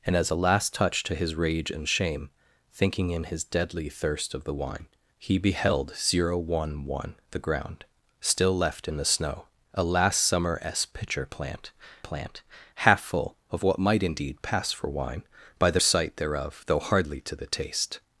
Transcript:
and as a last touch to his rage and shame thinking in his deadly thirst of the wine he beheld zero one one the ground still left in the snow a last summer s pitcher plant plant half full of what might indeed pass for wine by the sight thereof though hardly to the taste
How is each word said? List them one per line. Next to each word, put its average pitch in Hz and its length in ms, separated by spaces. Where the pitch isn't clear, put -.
and 92 100
as 85 140
a 80 60
last 90 380
touch - 300
to - 120
his 80 200
rage 80 340
and 76 180
shame 73 420
thinking 92 380
in 82 140
his 80 180
deadly 85 460
thirst - 440
of 67 120
the 76 80
wine 71 340
he - 200
beheld 87 580
zero 87 440
one 78 460
one 67 300
the - 100
ground 78 460
still 95 380
left 85 300
in 78 100
the 82 80
snow - 400
a 92 80
last 90 340
summer 87 460
s - 220
pitcher - 420
plant - 440
plant - 420
half - 260
full - 340
of 90 140
what 92 160
might 98 240
indeed 73 400
pass - 280
for - 180
wine 65 340
by 90 140
the 90 80
sight - 360
thereof 73 500
though 76 120
hardly 76 440
to - 120
the - 120
taste - 520